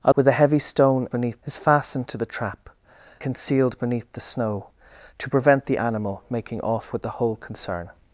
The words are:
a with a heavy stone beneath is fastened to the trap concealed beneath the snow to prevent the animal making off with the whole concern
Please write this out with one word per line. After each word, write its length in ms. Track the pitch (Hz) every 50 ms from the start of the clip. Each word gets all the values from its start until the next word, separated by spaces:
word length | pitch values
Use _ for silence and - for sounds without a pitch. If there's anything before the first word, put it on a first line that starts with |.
| -
a 100 | 120 143
with 100 | 143 127
a 140 | 139 127 143
heavy 180 | 147 143 151
stone 500 | 147 - - - - 139 135 131 131 123 -
beneath 340 | - 120 120 120 113 _ _
is 120 | - -
fastened 520 | - - 156 147 143 - - - 135 120 -
to 80 | -
the 80 | 107 113
trap 420 | - - - 120 101 - _ _ - _ _ _ _ _ - - - - _
concealed 580 | - 131 127 - - - 139 135 131 123 123 _
beneath 340 | - 120 123 117 - _ -
the 60 | 120
snow 500 | - - - 131 117 110 104 98 - - _ _ _ - - - - - _ -
to 100 | - 127
prevent 360 | - 135 127 143 139 135 -
the 120 | - 135
animal 480 | - 110 117 113 107 107 101 98 - _ _
making 320 | 120 117 - - 117 107
off 320 | - 107 113 107 - - -
with 80 | 113
the 180 | - 113 - -
whole 160 | 123 113 110
concern 540 | - - - 110 - - - 92 87 85 87 - _ _ _